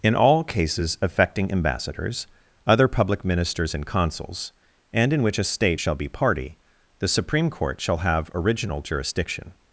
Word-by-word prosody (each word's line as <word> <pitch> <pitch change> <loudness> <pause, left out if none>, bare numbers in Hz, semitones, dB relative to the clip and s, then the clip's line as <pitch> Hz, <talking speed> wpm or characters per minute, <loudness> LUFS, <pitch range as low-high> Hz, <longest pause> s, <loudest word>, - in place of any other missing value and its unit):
In 110 +1 +5
all 155 +6 +6
Cases 85 - -1
affecting 95 +2 +2
Ambassadors, 80 -9 -2 0.4
other 115 +5 +7
public 105 -5 0
Ministers 85 -2 -1
and 75 - -6
Consuls, 85 0 -3 0.4
and 120 +6 +3
in 155 - +2
which 110 -3 +1
a 100 - +1
State 85 -4 +1
shall - - 0
be 70 - -6
Party, 65 -2 -1 0.4
the - - 0
supreme 155 +1 +2
Court - - -4
shall - - 0
have 80 0 0
original 90 -5 -1
Jurisdiction. - - -4
90 Hz, 155 wpm, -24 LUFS, 80-115 Hz, 0.4 s, other